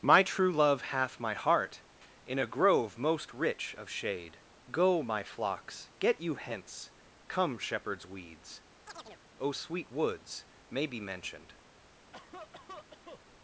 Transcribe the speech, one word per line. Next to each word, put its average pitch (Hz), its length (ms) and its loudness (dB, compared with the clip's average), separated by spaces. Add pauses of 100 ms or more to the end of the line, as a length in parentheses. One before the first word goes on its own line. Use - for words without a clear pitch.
My 160 200 10
true 185 320 2
love 147 400 4
hath 131 260 -2
my 113 140 -2
heart,"" 139 480 2 (440)
In 135 140 -2
a 123 60 2
grove 123 520 4
most 151 360 -2
rich 135 420 -2
of 107 140 -12
shade," 92 500 -6 (300)
"Go, 170 320 4
my 107 220 -2
flocks, - 760 -4
get 233 220 2
you 165 160 -2
hence,"" - 560 -10 (360)
Come 156 300 0
shepherds 104 480 -4
weeds,"" 87 560 -14 (760)
O 135 140 0
sweet - 360 -6
woods," 120 540 -4 (240)
may 143 200 -2
be 123 120 -8
mentioned. 90 540 -10 (1900)